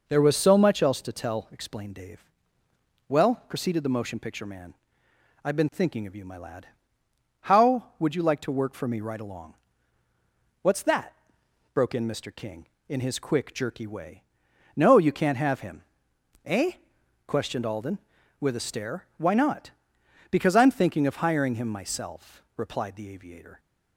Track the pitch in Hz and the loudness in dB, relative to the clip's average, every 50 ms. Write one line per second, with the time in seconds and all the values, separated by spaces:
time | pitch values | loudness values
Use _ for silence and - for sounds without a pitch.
0 | _ _ 147 147 147 147 139 - - 190 196 202 208 208 196 - 165 139 127 - | _ _ 2 4 4 4 4 4 6 6 8 8 6 4 4 4 0 0 0 -2
1 | - - - - - 120 110 110 - _ - - - - - 110 101 101 98 92 | -8 -12 -10 -8 -6 -6 -6 -6 -8 _ -16 -16 -14 -12 -12 -12 -12 -12 -14 -14
2 | 92 92 92 - _ _ _ _ _ _ _ _ _ _ _ _ _ _ _ _ | -16 -16 -18 -20 _ _ _ _ _ _ _ _ _ _ _ _ _ _ _ _
3 | _ _ 131 147 180 233 247 - _ _ - 147 - 190 175 165 139 139 127 120 | _ _ 4 4 4 4 2 0 _ _ -10 -4 -4 -2 -2 0 0 0 -2 -2
4 | 113 - - 110 - 117 - - 110 101 98 92 90 85 - _ _ _ _ _ | -2 -6 -8 -8 -10 -10 -10 -10 -12 -12 -14 -14 -16 -20 -20 _ _ _ _ _
5 | _ _ _ _ _ _ _ _ _ 143 147 151 156 147 - - 190 151 - 117 | _ _ _ _ _ _ _ _ _ -4 0 0 0 0 0 -2 -2 -2 -2 -6
6 | 104 98 92 104 95 92 92 90 85 82 82 92 90 - _ _ _ _ _ _ | -10 -8 -12 -14 -14 -14 -14 -14 -14 -14 -16 -18 -18 -20 _ _ _ _ _ _
7 | _ _ _ _ _ _ _ _ _ - 190 214 233 247 254 240 - _ _ _ | _ _ _ _ _ _ _ _ _ 6 6 8 8 6 4 0 -4 _ _ _
8 | 165 156 147 180 165 160 151 - - - 135 135 135 127 - - 143 123 117 110 | -2 -2 0 2 2 2 0 0 -2 -4 -2 -2 -2 -2 -4 -6 -4 -4 -4 -4
9 | 104 110 110 107 110 101 95 87 82 78 - _ _ _ _ _ _ _ _ _ | -6 -8 -8 -10 -10 -12 -12 -14 -16 -18 -20 _ _ _ _ _ _ _ _ _
10 | _ _ _ _ _ _ _ _ _ _ _ _ _ 180 202 - - 302 320 - | _ _ _ _ _ _ _ _ _ _ _ _ _ 0 0 2 0 0 0 0
11 | - - _ _ _ _ _ _ _ _ _ _ _ _ _ 143 127 - - 120 | -4 -10 _ _ _ _ _ _ _ _ _ _ _ _ _ 0 0 0 -2 -4
12 | 117 113 107 - - 107 _ - - 107 90 85 78 _ _ _ _ _ 151 131 | -4 -4 -6 -8 -12 -16 _ -14 -14 -14 -14 -16 -20 _ _ _ _ _ -6 -6
13 | 123 131 123 - - - 165 139 - - _ - 131 117 _ - 113 104 107 98 | -4 -4 -6 -8 -4 -2 -2 -2 -2 -4 _ -6 -6 -6 _ -10 -12 -12 -10 -12
14 | 80 80 80 - _ _ _ _ _ _ _ _ _ _ _ 139 151 226 269 220 | -14 -14 -20 -20 _ _ _ _ _ _ _ _ _ _ _ 2 6 8 8 8
15 | 165 147 135 - 165 147 139 117 151 143 135 - - 95 82 82 _ _ _ _ | 6 4 0 2 -2 -2 0 0 -2 -2 -2 -4 -6 -14 -14 -16 _ _ _ _
16 | _ _ _ _ _ _ _ _ _ - 160 226 311 370 - _ _ _ _ _ | _ _ _ _ _ _ _ _ _ -2 -2 0 0 -2 -4 _ _ _ _ _
17 | _ _ _ _ _ - - 143 - - - 127 117 113 110 107 107 143 202 - | _ _ _ _ _ -2 -2 -2 -2 -2 -6 -6 -4 -4 -6 -6 -6 -6 -8 -8
18 | _ _ _ _ _ _ _ _ 143 139 120 117 - - - 117 104 110 143 185 | _ _ _ _ _ _ _ _ -4 -4 -4 -4 -8 -8 -8 -8 -8 -8 -12 -12
19 | _ _ _ - 156 175 202 226 285 294 - - - - _ _ _ _ _ _ | _ _ _ -2 0 2 2 2 2 0 -2 -4 -12 -20 _ _ _ _ _ _
20 | _ _ _ _ _ _ - 180 - 190 175 - 247 269 - - 185 156 - 156 | _ _ _ _ _ _ -2 2 2 4 6 6 6 6 6 4 0 0 2 2
21 | 143 139 - - - 165 160 147 139 131 120 110 123 113 107 98 92 - - - | 0 0 0 -2 -2 0 0 0 0 -2 -2 -4 -4 -6 -6 -8 -8 -8 -8 -8
22 | 110 87 82 80 - - - - _ _ _ - 113 _ - 131 110 98 90 104 | -8 -10 -12 -16 -20 -20 -20 -20 _ _ _ -10 -10 _ -6 -6 -6 -6 -10 -14
23 | 107 98 98 92 92 87 85 82 78 - - _ _ _ _ _ _ _ _ | -14 -14 -14 -16 -16 -18 -20 -18 -20 -20 -20 _ _ _ _ _ _ _ _